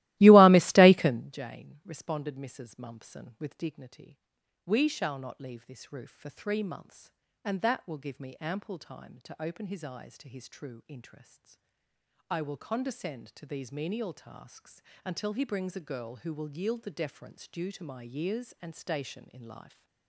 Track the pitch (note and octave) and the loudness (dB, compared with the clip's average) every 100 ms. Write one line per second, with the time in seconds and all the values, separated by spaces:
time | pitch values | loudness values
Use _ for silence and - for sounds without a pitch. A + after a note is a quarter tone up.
0 | _ _ G3+ G#3 F#3+ F#3 - - F#3 F#3 | _ _ 12 12 12 10 8 10 12 10
1 | D#3 A#2 C3+ D3+ A#2+ A#2+ C3+ C#3+ - D#3 | 4 -2 -10 -12 -12 -12 -18 -20 -16 -14
2 | - D3+ D3 C3+ C3+ - A#2+ - A#2+ A2+ | -8 -8 -8 -12 -14 -14 -18 -14 -16 -16
3 | - - A#2+ A2+ D3 - E3 - C3 - | -18 -18 -18 -14 -14 -8 -10 -10 -20 -20
4 | - - _ _ _ _ - A3 D4 - | -20 -20 _ _ _ _ -2 0 0 -2
5 | D#3+ C3+ C3 - C3+ A#2+ - B2+ - C#3 | -6 -6 -10 -12 -14 -14 -16 -20 -14 -14
6 | A#2+ - - - G#3 G#3+ G3+ D3 - - | -14 -16 -18 -12 -6 -4 -4 -10 -16 -20
7 | - _ _ _ A3+ G3 A3+ B3+ - D3+ | -20 _ _ _ -6 -2 -2 -2 -8 -10
8 | C#3 - C3 - D#3 G3 - F3 - - | -10 -10 -14 -10 -8 -8 -10 -14 -14 -18
9 | - B2+ - - D#3+ E3+ G3+ F#3 C#3+ B2+ | -18 -20 -18 -10 -10 -10 -12 -10 -10 -14
10 | A#2+ - C3+ B2+ - - C#3 A#2 - C3+ | -16 -20 -18 -18 -18 -16 -16 -16 -16 -18
11 | - - - - - - _ _ _ _ | -18 -20 -20 -20 -20 -20 _ _ _ _
12 | _ _ _ E3+ C#3+ C#3+ - A#3 C4 - | _ _ _ -6 -4 -10 -6 -6 -6 -8
13 | F3 C3 A2+ - C3+ C#3 B2 C#3+ D#3+ A3 | -10 -10 -16 -20 -12 -10 -8 -8 -6 -6
14 | G#3 - B2 A#2+ - - - - - - | -8 -10 -18 -20 -20 -20 -20 -20 -20 -14
15 | - E3+ G#3 G#3+ C#4 G3 F#3 F#3 D3 C3 | -12 -8 -6 -6 -4 -4 -6 -10 -8 -8
16 | A#2 A#2+ E3 D3+ D3+ C#3+ G3+ A#3 G3+ D3+ | -8 -10 -10 -8 -10 -6 -6 -6 -10 -6
17 | D3+ - A#2 - - E3+ F3+ - D#3 B2+ | -8 -8 -20 -20 -14 -10 -8 -8 -14 -12
18 | A#2+ C3 F3 A3+ B3 - E3 - - D3+ | -12 -8 -6 -6 -10 -16 -16 -14 -8 -6
19 | C3+ - - C3 A#2 A2 - - _ _ | -8 -16 -20 -18 -16 -16 -20 -20 _ _